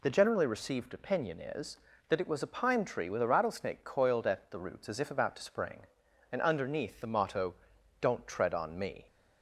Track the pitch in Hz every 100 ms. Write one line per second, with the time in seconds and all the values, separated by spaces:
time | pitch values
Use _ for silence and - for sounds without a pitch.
0 | 147 196 208 220 143 104 - 131 - -
1 | - 190 107 85 - - 151 - - -
2 | _ 160 180 147 151 - 247 247 190 -
3 | 87 110 117 151 226 - 123 - - -
4 | 127 120 107 95 _ 95 90 110 - 107
5 | 143 135 110 - - - 90 - - _
6 | _ _ _ - 165 156 131 156 107 -
7 | 113 110 98 101 92 - - _ _ _
8 | 131 120 - - 90 85 80 85 95 -
9 | - _ _ _